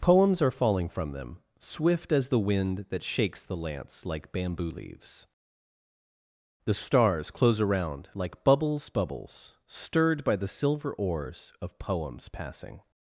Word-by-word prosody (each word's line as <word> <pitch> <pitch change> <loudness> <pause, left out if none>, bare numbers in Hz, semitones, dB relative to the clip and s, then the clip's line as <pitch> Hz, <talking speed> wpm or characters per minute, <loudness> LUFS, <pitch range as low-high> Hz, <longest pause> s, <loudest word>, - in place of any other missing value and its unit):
Poems 185 0 +7
are 140 - +6
falling 100 -8 +1
from 75 - -5
them 70 -3 -11 0.2
Swift 170 +1 0
as 135 -3 +3
the 125 - +4
wind 100 -1 0
that - - -4
shakes - - -1
the - - -5
lance 80 -5 -8
like 80 -1 -7
bamboo 90 -3 -3
leaves; - - -12 1.4
The 105 - +2
stars 105 - +3
close 120 -4 +4
around 90 -9 -1
like 90 -3 -7
bubbles 145 +2 +4
bubbles - - -5
Stirred 160 -2 +1
by 105 - +2
the 100 0 -4
silver 145 +5 -1
oars 85 -7 -5
of - - -9
poems 80 -10 -5
passing. - - -11
100 Hz, 145 wpm, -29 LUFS, 85-140 Hz, 1.4 s, Poems